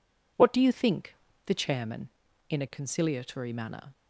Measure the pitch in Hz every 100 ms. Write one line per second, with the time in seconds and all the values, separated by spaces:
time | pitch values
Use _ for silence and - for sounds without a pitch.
0 | _ _ _ - 247 247 262 - 240 165
1 | - _ _ _ - 190 - 131 113 120
2 | 135 _ _ _ _ 151 135 - 139 -
3 | 160 131 123 135 120 117 113 - 139 -